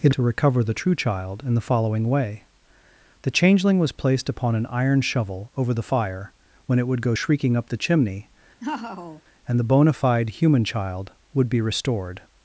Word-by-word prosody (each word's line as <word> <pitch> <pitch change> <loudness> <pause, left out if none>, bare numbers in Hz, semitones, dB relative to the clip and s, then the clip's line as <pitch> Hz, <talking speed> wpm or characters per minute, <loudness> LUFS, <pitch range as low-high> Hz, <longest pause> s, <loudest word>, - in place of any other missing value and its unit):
It 145 -4 +5
to 135 -2 +1
recover 125 +1 +2
the 110 0 -2
true 180 0 +1
child 95 - -4
in 120 - 0
the 115 -2 -1
following 110 -2 0
way: 120 -6 -1 0.8
The 135 - -2
changeling 190 +4 +5
was 155 -6 +2
placed 130 -1 -1
upon 120 -2 -2
an 110 +2 -2
iron 135 +2 +1
shovel 110 -4 -3
over 125 -2 0
the 115 -1 -3
fire, 100 -6 -3 0.3
when 125 -1 +2
it 125 - 0
would 130 -2 -1
go 120 -1 0
shrieking 135 0 +1
up 120 - -3
the 120 - -4
chimney, 110 - 0 1.2
and 120 -1 +1
the 120 +1 -2
bona 145 +3 +6
fide 120 -4 +1
human 150 -3 +3
child 95 -3 -5 0.2
would 130 -3 +2
be 120 -1 +1
restored. 110 -5 -3
120 Hz, 185 wpm, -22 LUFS, 110-135 Hz, 1.2 s, bona